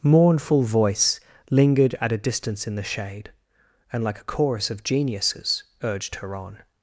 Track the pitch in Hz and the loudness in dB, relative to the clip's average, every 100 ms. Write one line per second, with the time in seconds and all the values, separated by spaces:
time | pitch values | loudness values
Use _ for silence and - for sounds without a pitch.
0 | 147 160 170 160 - 147 117 110 107 98 | 6 6 6 4 2 2 2 2 2 2
1 | - - _ _ _ 135 143 139 131 - | -2 -2 _ _ _ 4 6 6 2 2
2 | 117 110 123 - - 104 - 104 104 - | -4 -4 -4 -4 -6 -6 -6 -8 -8 -8
3 | 98 101 - _ _ _ _ _ _ 120 | -10 -12 -18 _ _ _ _ _ _ -4
4 | 110 104 - - 143 113 - 104 - 131 | -4 -4 -8 -2 -2 -2 -6 -6 -2 -2
5 | 143 98 - - - - - _ 117 98 | -2 -4 -6 -6 -4 -6 -6 _ -6 -6
6 | - - 95 98 95 104 _ _ | -8 -10 -10 -10 -12 -18 _ _